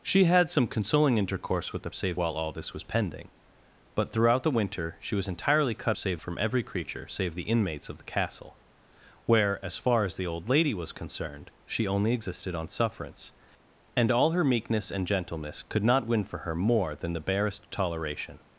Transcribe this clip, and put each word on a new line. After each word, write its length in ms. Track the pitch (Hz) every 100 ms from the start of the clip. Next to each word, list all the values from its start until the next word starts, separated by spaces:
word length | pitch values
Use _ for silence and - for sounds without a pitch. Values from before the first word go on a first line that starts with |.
She 200 | - 196
had 260 | 170 180 170
some 160 | -
consoling 540 | 117 - 104 151 147 117
intercourse 520 | 95 95 - 90 -
with 120 | 90
the 80 | 87
save 260 | - 95 85
while 200 | 85 78
all 180 | 80
this 180 | 80 -
was 140 | - -
pending; 480 | 117 98 80 80 _ _ _ - _ _
but 160 | - 104
throughout 340 | 113 117 123
the 120 | 156 123
winter 400 | 101 - 82 -
she 140 | - 104
was 120 | 95
entirely 460 | 87 - 151 139
cut 240 | 110 -
save 260 | 107 98 87
from 180 | - 82
every 240 | 110 120
creature 460 | 117 92 80 - -
save 260 | - 92
the 140 | 82 87
inmates 400 | 117 95 76 -
of 80 | 76
the 80 |
castle, 520 | - 101 90 - - - _ _ _ - - -
where, 380 | - 113 104 101
as 120 | 90 -
far 280 | 127 120
as 100 | 98
the 120 | - 90
old 220 | 85 98
lady 240 | 143 160
was 200 | 98 82
concerned, 580 | - 82 - 80 73 - _
she 240 | - - 101
only 240 | 98 107
existed 420 | 120 95 - 95
on 140 | 82 82
sufferance, 640 | - 117 - 71 - - - - - _ _ _ -
and 160 | 117
all 180 | 120 151
her 140 | 170
meekness 460 | 147 120 - 110 -
and 180 | 95 92
gentleness 520 | 98 90 82 76 -
could 220 | - 107
not 240 | 107 131 110
win 160 | 113
for 240 | 98 87 85
her 80 |
more 400 | 82 104 117 85
than 160 | 76 87
the 160 | 85 78
barest 420 | 95 104 - -
toleration. 680 | - 92 82 78 73 - 73 _